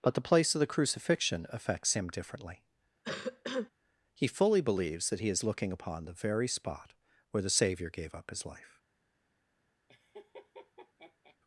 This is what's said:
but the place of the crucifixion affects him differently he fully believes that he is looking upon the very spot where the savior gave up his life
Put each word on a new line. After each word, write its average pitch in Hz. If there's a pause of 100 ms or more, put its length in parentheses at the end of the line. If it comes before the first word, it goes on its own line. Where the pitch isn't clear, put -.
but -
the 131
place 165
of 156
the 147
crucifixion -
affects -
him 98
differently - (1500)
he 135
fully 202
believes 92
that 95
he 107
is 92
looking 101
upon 82
the 85
very 110
spot - (380)
where 104
the 95
savior 92
gave 80
up 82
his -
life - (2750)